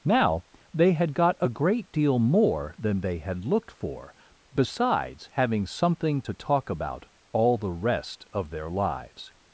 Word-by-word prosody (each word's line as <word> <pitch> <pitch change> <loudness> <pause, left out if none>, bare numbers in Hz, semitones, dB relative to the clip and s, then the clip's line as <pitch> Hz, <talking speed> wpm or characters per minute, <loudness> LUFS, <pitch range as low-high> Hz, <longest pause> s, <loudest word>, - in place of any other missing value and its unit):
Now, 80 +3 +4 0.3
they 170 +3 +6
had 170 -2 +1
got 170 +4 +4
a - - +2
great 185 - 0
deal 145 -4 +3
more 200 - +3
than 105 -3 -1
they 90 -3 -3
had 90 +1 -6
looked 215 +3 0
for, - - -10 0.4
besides 245 +1 0
having 115 -6 +1
something 160 - 0
to - - -7
talk 140 -2 -1
about - - -5 0.3
all 120 +2 +4
the 100 -4 -4
rest 85 0 -3
of - - -3
their 80 0 -7
lives. 100 +3 -4
130 Hz, 155 wpm, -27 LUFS, -, 0.4 s, they